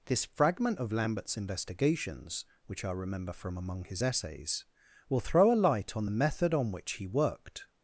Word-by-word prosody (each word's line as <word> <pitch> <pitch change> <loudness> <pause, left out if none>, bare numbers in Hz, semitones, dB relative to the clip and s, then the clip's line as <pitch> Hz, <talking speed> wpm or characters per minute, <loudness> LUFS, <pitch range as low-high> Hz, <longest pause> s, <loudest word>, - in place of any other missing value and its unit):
This 120 -7 +2
fragment 180 +9 +2
of 120 -4 -3
Lambert's 110 -1 -1
investigations, 95 - -2 0.2
which - - -8
I 95 - -3
remember 95 -1 -5
from 90 0 -8
among 90 0 -7
his 95 +5 -4
essays, 125 - -1 0.5
will 130 - +2
throw 185 - +7
a 235 - +5
light 140 - +3
on 105 -1 -2
the 100 - -2
method 155 +9 +2
on 130 -10 +1
which 90 - -5
he 95 - -8
worked. 150 - -2
110 Hz, 175 wpm, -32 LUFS, 95-150 Hz, 0.5 s, throw